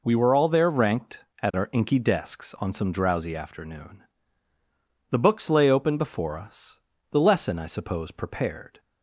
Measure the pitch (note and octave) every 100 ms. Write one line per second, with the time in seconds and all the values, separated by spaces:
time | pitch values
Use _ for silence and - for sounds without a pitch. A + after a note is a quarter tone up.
0 | A#2+ A#2 A#2+ C#3 D#3+ E3 F3 C#3+ G#2+ A#2
1 | - - _ _ G2+ F#2 G2 A#2+ A2 C3+
2 | A#2 F2 - - - - G2 F2+ G2 F2
3 | F#2 F2 E2 D#2+ D2+ - D#2 D#2 D2 G2+
4 | _ _ _ _ _ _ _ _ _ _
5 | _ A#2 F3 G#3+ - D3+ C#3+ C3+ D3+ D3+
6 | D3+ - D#2+ D#2 F#2+ - - - _ _
7 | _ D3 E3+ F#3+ - E2 D#2+ - - E2+
8 | D#2+ - F2+ - E2 D#2 - _ _ _